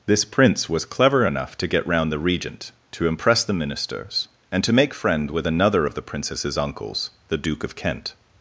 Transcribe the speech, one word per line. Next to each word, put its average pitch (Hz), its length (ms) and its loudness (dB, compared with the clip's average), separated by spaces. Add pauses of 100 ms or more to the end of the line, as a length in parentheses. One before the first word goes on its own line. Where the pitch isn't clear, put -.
This 104 200 2
Prince - 420 4
was 80 160 -2
clever 131 420 4
enough 71 340 -2
to 90 100 -4
get 85 180 0
round 82 260 2
the 76 60 -2
Regent, 80 540 -2 (200)
to 85 140 -2
impress 82 380 2
the 104 100 -2
Ministers, 71 760 -6 (240)
and 92 120 0
to 117 80 0
make 139 220 4
friend 78 360 0
with 78 160 -2
another 85 400 2
of 69 120 -2
the - 60 -4
Princess's 73 560 -6
uncles, 71 540 -6 (180)
the 80 80 0
Duke 73 260 -4
of - 120 -8
Kent. 64 380 -6 (280)